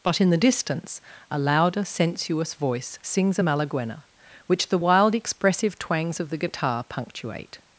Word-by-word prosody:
But 180 Hz, 0 st, +1 dB
in 190 Hz, -2 st, +5 dB
the 170 Hz, -, +5 dB
distance 245 Hz, +5 st, +1 dB, 0.3 s
a 150 Hz, -, -4 dB
louder, 160 Hz, +8 st, +2 dB
sensuous 165 Hz, -2 st, -2 dB
voice 130 Hz, -5 st, -4 dB
sings 195 Hz, 0 st, 0 dB
a -, -, +4 dB
Malaguena, 145 Hz, -, -2 dB, 0.4 s
which 180 Hz, 0 st, +1 dB
the 190 Hz, -, +2 dB
wild 185 Hz, +5 st, +5 dB
expressive 205 Hz, -3 st, 0 dB
twangs 165 Hz, 0 st, -2 dB
of 170 Hz, -4 st, -6 dB
the 160 Hz, -, -3 dB
guitar 130 Hz, -7 st, -2 dB
punctuate. -, -, -10 dB
170 Hz, 155 wpm, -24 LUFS, 150-190 Hz, 0.4 s, in